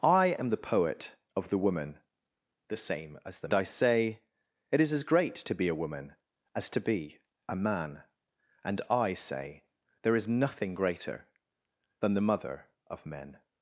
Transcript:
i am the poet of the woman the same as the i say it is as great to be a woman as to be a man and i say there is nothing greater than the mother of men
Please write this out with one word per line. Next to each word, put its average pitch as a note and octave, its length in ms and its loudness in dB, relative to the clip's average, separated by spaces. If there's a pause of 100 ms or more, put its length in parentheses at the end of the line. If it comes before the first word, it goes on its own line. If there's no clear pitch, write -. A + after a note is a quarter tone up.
i F#3 360 6
am B2+ 100 -2
the A2 160 0
poet - 500 0 (200)
of - 140 -4
the G2+ 100 2
woman E2 400 0 (680)
the G#2+ 80 -4
same D2+ 460 -6
as - 180 -14
the - 120 -10
i G2 120 4
say A2+ 560 2 (500)
it C#3+ 100 4
is D3+ 120 4
as C#3+ 100 0
great D#3+ 320 2
to - 200 -4
be F2+ 140 0
a E2 60 0
woman D2 400 -6 (400)
as G#2+ 160 -4
to A#2 100 0
be F2+ 380 -2 (280)
a F#2 100 -6
man E2+ 460 -2 (640)
and G2 240 -2
i A2+ 240 2
say C#2 520 -6 (360)
there A2+ 140 4
is G#2+ 120 0
nothing A#2 460 -2
greater F2 540 -2 (760)
than G#2 140 2
the G2+ 120 2
mother C#2+ 400 -2 (220)
of - 160 -12
men C#2+ 380 -12 (180)